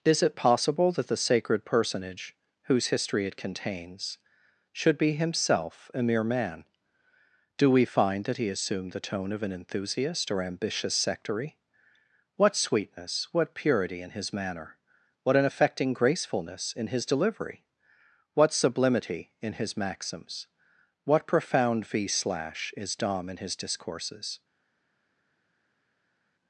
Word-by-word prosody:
Is 160 Hz, -1 st, +5 dB
it -, -, +3 dB
possible 150 Hz, +8 st, +4 dB
that 130 Hz, -6 st, -3 dB
the -, -, +1 dB
sacred 110 Hz, -3 st, +2 dB
personage, 95 Hz, -6 st, -1 dB, 0.3 s
whose -, -, +3 dB
history 100 Hz, -1 st, 0 dB
it 95 Hz, -, -8 dB
contains, 95 Hz, -1 st, -7 dB, 0.6 s
should 160 Hz, -3 st, +3 dB
be 155 Hz, 0 st, +3 dB
himself 165 Hz, +2 st, 0 dB
a 130 Hz, -, -2 dB
mere 115 Hz, -2 st, +2 dB
man? 110 Hz, -9 st, -2 dB, 0.9 s
Do 140 Hz, -, +6 dB
we 130 Hz, -1 st, +7 dB
find 100 Hz, -2 st, +1 dB
that 125 Hz, -, -2 dB
he 115 Hz, -5 st, -1 dB
assumed 95 Hz, -1 st, -3 dB
the 100 Hz, -, -5 dB
tone 100 Hz, -1 st, -5 dB
of 105 Hz, +1 st, -5 dB
an 100 Hz, -, -2 dB
enthusiast 105 Hz, -, -3 dB
or 95 Hz, -2 st, 0 dB
ambitious 90 Hz, -1 st, -2 dB
sectary? -, -, -1 dB, 0.8 s
What -, -, +5 dB
sweetness, 90 Hz, 0 st, -1 dB
what 160 Hz, -1 st, +1 dB
purity 90 Hz, -, 0 dB
in 90 Hz, -1 st, -13 dB
his 100 Hz, -2 st, -6 dB
manner! 90 Hz, -6 st, -7 dB, 0.4 s
What 130 Hz, +1 st, +4 dB
an 140 Hz, -, +6 dB
affecting 140 Hz, -1 st, +2 dB
gracefulness 105 Hz, -, 0 dB
in 115 Hz, -2 st, -5 dB
his 125 Hz, 0 st, -2 dB
delivery' 185 Hz, -, -1 dB, 0.7 s
What 155 Hz, +1 st, +6 dB
sublimity 130 Hz, -2 st, +1 dB
in -, -, -6 dB
his -, -, -5 dB
maxims! -, -, -6 dB, 0.6 s
what 155 Hz, +2 st, +3 dB
profound 120 Hz, -, +2 dB
v 105 Hz, -2 st, -2 dB
slash 80 Hz, -4 st, -2 dB
is -, -, -4 dB
dom 95 Hz, -2 st, -3 dB
in 95 Hz, -, -10 dB
his -, -, -5 dB
discourses! -, -, -6 dB
110 Hz, 135 wpm, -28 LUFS, 95-140 Hz, 0.9 s, we